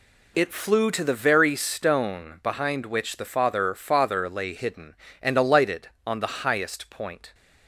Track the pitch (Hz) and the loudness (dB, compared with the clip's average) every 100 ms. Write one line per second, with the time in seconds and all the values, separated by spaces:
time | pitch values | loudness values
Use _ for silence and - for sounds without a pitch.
0 | _ _ _ 160 170 - - 214 220 - | _ _ _ -2 -2 -4 0 2 2 0
1 | 147 120 139 151 156 143 - - 156 143 | -2 2 4 6 4 0 -6 0 2 2
2 | 110 92 80 87 113 107 143 143 110 113 | 0 -6 -12 -6 -6 -4 -4 -6 -4 -4
3 | - - 104 131 123 107 95 95 - 147 | -4 -10 -6 0 0 2 -2 -4 0 2
4 | 131 95 90 95 95 85 120 92 80 - | 2 0 -4 -4 -6 -4 -6 -6 -20 -20
5 | - - 131 131 127 147 117 82 - _ | -20 -6 0 2 6 6 4 -2 -12 _
6 | - 110 104 - 135 110 90 - - - | -6 -4 -4 -4 -2 -2 -4 -10 -16 -12
7 | 101 87 - _ _ _ | -12 -12 -20 _ _ _